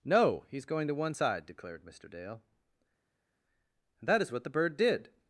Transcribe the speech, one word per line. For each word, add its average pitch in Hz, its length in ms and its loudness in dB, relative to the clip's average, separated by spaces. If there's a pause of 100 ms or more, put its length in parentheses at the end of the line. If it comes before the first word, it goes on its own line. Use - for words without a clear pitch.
"No, 156 440 4
he's 135 180 -8
going 156 220 -2
to 147 80 0
one 156 180 -2
side," 110 340 0
declared 82 380 -14
Mister - 240 -20
Dale. 98 340 -12 (1600)
And 113 80 -6
that 214 120 4
is 147 120 -2
what 120 100 -4
the 147 80 -10
bird 156 260 0
did! 214 340 2 (200)